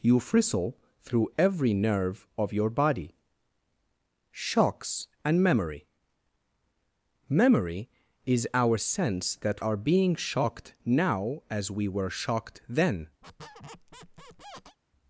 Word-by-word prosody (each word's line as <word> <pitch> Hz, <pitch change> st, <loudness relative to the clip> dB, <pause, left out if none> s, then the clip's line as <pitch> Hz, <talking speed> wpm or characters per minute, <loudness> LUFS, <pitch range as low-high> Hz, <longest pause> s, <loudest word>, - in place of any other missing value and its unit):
You 120 Hz, +2 st, +6 dB
fristle 220 Hz, -, +1 dB, 0.3 s
through 115 Hz, -4 st, 0 dB
every 160 Hz, -, +3 dB
nerve 100 Hz, -1 st, -1 dB
of 105 Hz, -1 st, -1 dB
your 105 Hz, +1 st, +1 dB
body. 140 Hz, -, 0 dB, 1.1 s
Shocks -, -, -1 dB, 0.2 s
and 165 Hz, +5 st, +3 dB
Memory 95 Hz, -, +1 dB, 1.4 s
Memory 90 Hz, +7 st, +3 dB, 0.4 s
is 125 Hz, -3 st, +1 dB
our 120 Hz, -3 st, +4 dB
sense 90 Hz, -2 st, -1 dB
that 105 Hz, 0 st, -3 dB
are 110 Hz, -1 st, -1 dB
being 175 Hz, -, +3 dB
shocked -, -, -3 dB
now 125 Hz, -, 0 dB
as 105 Hz, -2 st, -4 dB
we 105 Hz, +1 st, -3 dB
were 95 Hz, -1 st, -3 dB
shocked 115 Hz, +4 st, -4 dB
then. 115 Hz, -, 0 dB
115 Hz, 100 wpm, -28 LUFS, 100-140 Hz, 1.4 s, You